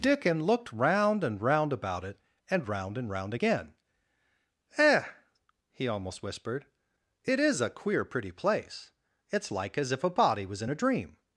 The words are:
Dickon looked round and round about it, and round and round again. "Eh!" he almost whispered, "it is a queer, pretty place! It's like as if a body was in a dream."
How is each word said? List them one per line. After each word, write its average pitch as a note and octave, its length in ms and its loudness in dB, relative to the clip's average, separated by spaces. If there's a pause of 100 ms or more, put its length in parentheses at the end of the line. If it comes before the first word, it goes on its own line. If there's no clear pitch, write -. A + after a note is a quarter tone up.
Dickon A3 420 4
looked A#3 300 0
round G3 500 4
and G#2+ 160 -2
round D3 320 2
about F#2 320 -4
it, G2+ 140 -10 (320)
and F3 180 -2
round G2+ 300 -4
and B2+ 100 -6
round G2 280 -4
again. A#2+ 420 -2 (1000)
"Eh!" C#4+ 260 6 (680)
he B2+ 160 -4
almost F#2+ 340 -6
whispered, A2+ 440 -8 (580)
"it C4 160 0
is C#4 200 2
a A2 80 2
queer, D#3+ 360 -2
pretty G#2 260 -6
place! - 640 -4 (380)
It's G3+ 200 -4
like - 260 -4
as C#3 140 -2
if C3 140 -2
a F3+ 120 0
body A2+ 280 4
was G2 180 -8
in A#2+ 80 -4
a D3 60 -2
dream." G#3 420 -2 (180)